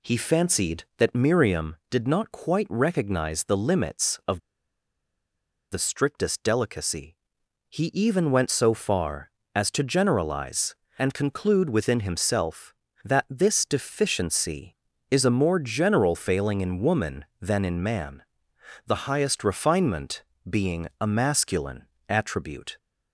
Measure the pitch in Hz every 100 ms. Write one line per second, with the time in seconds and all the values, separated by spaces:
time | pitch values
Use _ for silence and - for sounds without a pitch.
0 | - 120 - 160 175 - 87 85 - _
1 | 117 123 135 175 117 85 78 80 _ 123
2 | 113 170 226 - - 190 208 98 147 170
3 | 104 92 78 80 - 101 120 185 85 -
4 | - - - 92 _ _ _ _ _ _
5 | _ _ _ _ _ _ _ 92 - -
6 | 143 - 90 - 107 120 - - - 80
7 | 71 _ _ _ _ _ _ - 165 175
8 | 220 185 160 127 127 - 117 113 - 98
9 | 78 71 - _ _ 104 104 - 135 175
10 | 202 120 78 71 67 - - - _ -
11 | 135 - 143 - 202 196 175 110 117 120
12 | 98 85 - 110 82 - - _ _ _
13 | 107 135 - 127 196 - - 139 - -
14 | 208 - 85 - - 73 92 _ _ _
15 | _ 135 131 123 151 180 127 110 185 196
16 | 92 85 - 95 104 101 90 90 123 175
17 | 80 67 - _ - 101 95 87 98 110
18 | 73 69 _ _ _ _ - - - 107
19 | - 143 143 - 104 95 151 180 160 80
20 | 69 - _ _ 92 104 95 85 82 _
21 | 107 104 135 147 - 92 69 62 - _
22 | - 107 - 101 78 67 - - _ _
23 | _